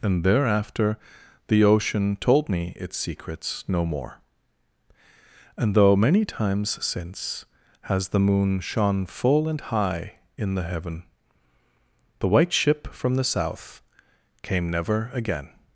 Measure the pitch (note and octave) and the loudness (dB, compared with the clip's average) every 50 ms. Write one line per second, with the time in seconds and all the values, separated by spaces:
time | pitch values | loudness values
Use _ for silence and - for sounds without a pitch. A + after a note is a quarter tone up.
0 | - G2+ F#2 F2 E2 F#2 G2+ C3 C#3+ A#2+ G#2 G#2+ A2 - _ - A2 G#2+ G#2+ - | 0 0 0 2 2 2 2 4 2 2 0 -2 -2 -4 _ 0 0 0 0 -2
1 | _ - - - - - _ _ _ - G#2+ G#2+ G#2 G#2 G#2+ G#2+ - - - G#2 | _ -20 -20 -20 -20 -20 _ _ _ 2 4 6 6 6 6 4 2 -2 -2 0
2 | G2 G2+ G2+ - - B2 B2+ D3+ D3 - G2 E2+ F2 F2 - - F#2 E2+ - - | 0 0 -2 -2 2 2 2 2 2 0 -2 -2 -2 -6 -8 -10 -10 -10 -8 -8
3 | - - D#2 - - - D#2+ - - - - - - - F#2 F2 E2+ E2 D#2+ C#2 | -8 -8 -8 -8 -10 -10 -10 -10 -10 -10 -10 -10 -6 -2 -2 0 0 0 -2 -4
4 | B1+ A1+ - - _ _ _ _ _ _ _ _ _ _ _ _ _ _ _ _ | -6 -10 -14 -20 _ _ _ _ _ _ _ _ _ _ _ _ _ _ _ _
5 | _ _ _ _ _ _ _ - - _ _ - C3+ G#2+ G2 G#2+ G2+ G2 G2+ G2 | _ _ _ _ _ _ _ -20 -20 _ _ -2 -2 2 6 6 8 8 8 6
6 | G#2+ B2+ F3 G#3+ A3 - - - A2+ G2 G2 G2+ G#2 - - - - - - F#2 | 4 4 4 2 2 0 -4 -4 -2 -2 0 -2 -2 -4 -6 -6 -6 -6 -6 -6
7 | E2+ F2 G2 - - - - - - _ _ _ _ _ _ _ - - G2+ F#2+ | -8 -8 -12 -12 -10 -10 -12 -12 -14 _ _ _ _ _ _ _ -4 -2 -2 -2
8 | F#2+ - - G2 G2 G2+ G2 G2 G2 G2 G2 F#2 F2+ - - A#2 G#2 G2+ G2 G2 | -2 0 2 2 4 4 4 4 2 2 0 -2 -4 -4 -2 0 0 2 0 0
9 | F#2 - - - - B2 C#3+ D3+ D#3 D#3+ D#3 D3 - - A#2 G#2+ G2+ F#2 F2+ E2+ | -4 -6 -6 -2 0 2 2 2 0 -2 -4 -6 -6 -4 -2 0 0 0 -2 -4
10 | E2+ G2+ - _ _ _ _ - A2 G2 F#2+ F#2+ E2+ E2 F2 E2 E2+ E2+ E2 E2 | -8 -10 -14 _ _ _ _ -6 -4 -2 -2 -2 -4 -4 -6 -6 -6 -6 -10 -10
11 | - _ _ _ _ _ _ _ _ _ _ _ _ _ _ _ _ _ _ _ | -12 _ _ _ _ _ _ _ _ _ _ _ _ _ _ _ _ _ _ _
12 | _ _ _ _ - F#2 F#2 A#2+ F3 F3 - - - D3 D3+ - - - - - | _ _ _ _ 0 4 4 4 4 4 0 0 2 2 0 0 -4 -14 -10 -4
13 | - B2+ B2+ C3 B2+ - - F#2+ E2 E2 E2+ - - - - - _ _ _ _ | -4 -2 -2 0 -2 -2 -2 -2 -2 -4 -6 -8 -14 -20 -20 -20 _ _ _ _
14 | _ _ _ _ _ _ _ _ - - F#2+ F2+ F2 E2+ E2+ E2+ E2 A2 G#2+ A2 | _ _ _ _ _ _ _ _ -6 -2 -2 -2 0 0 -2 -2 0 0 -2 -2
15 | A2 A#2+ C3+ C3 A2+ G#2 E2+ D2 C#2 - _ _ _ _ _ | -2 -4 -6 -6 -4 -4 -4 -4 -6 -12 _ _ _ _ _